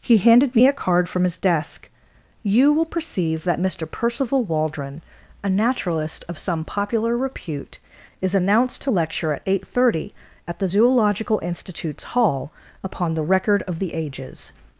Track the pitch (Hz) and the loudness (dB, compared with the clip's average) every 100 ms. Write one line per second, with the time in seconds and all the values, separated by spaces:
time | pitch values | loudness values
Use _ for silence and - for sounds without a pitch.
0 | - 220 208 233 262 220 254 269 - 175 | 4 4 6 6 6 6 4 4 0 2
1 | 175 180 180 - 185 165 - - - _ | 2 0 0 0 0 0 -2 -14 -18 _
2 | _ _ _ _ 202 214 285 302 320 339 | _ _ _ _ 0 4 4 4 0 -4
3 | - - 165 160 180 160 185 - 160 - | -4 -2 -2 0 -2 0 -2 -2 -8 -2
4 | 233 - 247 269 190 156 156 139 139 143 | -2 -2 0 0 0 0 0 -4 -8 -8
5 | - - - - 196 190 220 262 185 160 | -14 -20 -20 -6 -2 0 0 0 -2 -2
6 | 156 - - 170 - 165 160 - 202 226 | -4 -8 -10 -6 -2 -4 -4 -4 -2 -2
7 | 226 240 262 262 - 147 - - _ - | 0 -2 -4 -6 -6 -6 -6 -18 _ -20
8 | - _ 185 185 185 214 254 - - 196 | -20 _ 0 2 2 2 2 -2 0 0
9 | 160 - 156 143 - 190 - 247 254 165 | 0 -2 -2 -2 0 -2 -2 2 2 2
10 | 139 - - - - - 190 196 240 254 | -6 -12 -20 -16 -10 -4 0 4 4 4
11 | 208 202 214 220 175 170 - - 160 147 | 2 0 -2 -2 -2 -6 -8 -6 -6 -6
12 | - 247 208 139 143 - - - 202 - | -4 0 2 0 -6 -12 -20 -10 -8 -4
13 | 170 160 156 190 - 202 - 165 190 160 | -2 0 2 2 2 0 0 -4 -4 -4
14 | 151 139 135 - - - - | -6 -6 -10 -10 -12 -14 -20